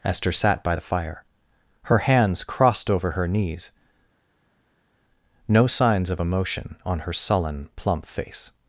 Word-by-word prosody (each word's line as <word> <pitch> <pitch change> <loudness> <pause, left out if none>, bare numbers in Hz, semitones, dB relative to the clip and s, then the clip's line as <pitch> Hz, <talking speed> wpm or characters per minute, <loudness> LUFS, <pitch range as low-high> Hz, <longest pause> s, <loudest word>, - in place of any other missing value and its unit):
Esther - - +2
sat - - +4
by 85 -1 -1
the 80 - -4
fire, 85 -3 -6 0.6
her - - +3
hands 115 -9 +2
crossed 125 -4 +3
over 90 -3 -1
her 90 -1 -3
knees, 90 -3 -4 1.8
no 110 +3 +5
signs 110 -8 +3
of 90 - -4
emotion 90 +1 -4
on 90 -3 -4
her 85 +2 -8
sullen, 80 -5 0
plump - - -4
face. - - -9
90 Hz, 140 wpm, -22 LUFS, 85-105 Hz, 1.8 s, no